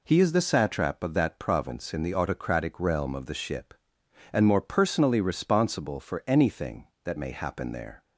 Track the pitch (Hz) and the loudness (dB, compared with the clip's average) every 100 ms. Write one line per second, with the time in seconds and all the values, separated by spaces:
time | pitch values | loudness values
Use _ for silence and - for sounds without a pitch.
0 | - 165 180 175 - 135 107 - 76 - | 4 4 4 2 2 2 2 0 -2 -2
1 | 87 82 82 _ - 82 65 62 - 80 | -4 -2 -2 _ -2 -2 -2 -10 -8 -4
2 | 82 92 87 90 - 82 80 - 87 78 | -2 -2 -2 -4 0 -2 -2 -2 -2 0
3 | 69 67 65 73 - 67 - - _ _ | -2 -6 -8 -10 -6 -8 -10 -20 _ _
4 | _ _ - 104 104 101 - - 190 - | _ _ -4 2 4 4 2 0 2 2
5 | 143 117 92 85 - 107 113 - 73 69 | 2 2 0 -4 0 2 2 -4 -8 -10
6 | - - - 139 123 - 69 53 - _ | -8 -8 2 4 4 2 -10 -10 -18 _
7 | - 80 67 - 71 67 62 60 55 - | -8 -6 -8 -8 -8 -6 -8 -8 -12 -18
8 | _ | _